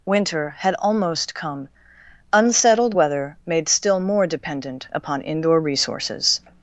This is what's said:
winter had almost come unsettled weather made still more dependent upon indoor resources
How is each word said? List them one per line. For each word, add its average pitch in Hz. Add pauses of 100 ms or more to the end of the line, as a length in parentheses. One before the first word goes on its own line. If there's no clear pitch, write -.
winter 170
had 185
almost 196
come 139 (640)
unsettled 226
weather 147
made 165
still 190
more 196
dependent 139
upon 143
indoor 160
resources - (240)